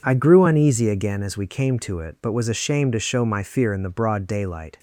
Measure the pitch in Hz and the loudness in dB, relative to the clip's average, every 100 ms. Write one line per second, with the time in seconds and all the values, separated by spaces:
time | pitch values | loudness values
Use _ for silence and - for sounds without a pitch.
0 | 135 131 143 185 180 156 151 117 113 101 | 0 2 6 6 8 4 4 2 0 0
1 | 104 101 101 104 98 - 135 123 - 90 | -2 -4 -6 -6 -8 -2 -2 -2 -4 -8
2 | 80 - 120 113 113 107 - 147 139 110 | -8 -8 -4 -2 -2 -4 -2 0 0 -2
3 | - 123 117 101 98 - 117 98 95 90 | -2 -2 0 -2 -2 -2 0 -2 -4 -2
4 | 110 104 95 104 95 82 78 - | -2 -2 -4 -4 -4 -8 -14 -18